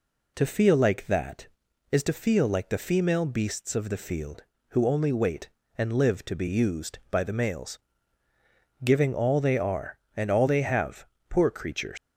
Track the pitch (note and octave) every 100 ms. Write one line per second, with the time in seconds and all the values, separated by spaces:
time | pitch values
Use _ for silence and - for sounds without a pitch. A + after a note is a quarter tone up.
0 | _ _ _ - C#3 - G#3 C#3+ A#2 F#2+
1 | - F#2 C2+ - - _ _ _ _ D3
2 | - D#3 A3+ A3 A#2+ F#2+ - G#2 - F#3
3 | F3 E3+ D#3+ A#2 G#2 - - A#2 G#2+ G2+
4 | - E2 D2 D2 _ _ _ B2 A#2 D3
5 | D3+ A#2+ G#2+ D#2 - _ _ - A2+ A#2+
6 | C3+ F#2 - E2+ F2+ G2+ A2+ E2 D#2 -
7 | _ F#2 F#2 A2 A#2 D#2+ - - _ _
8 | _ _ _ _ _ _ _ _ B2 C#3
9 | C#3 E2+ B2 C#3+ C#3 C3 F#2+ F#2 - -
10 | _ - G#2+ G2+ C3 C#3+ C3+ B2 C#2 -
11 | - _ _ - D#3+ - D#2+ - - -
12 | _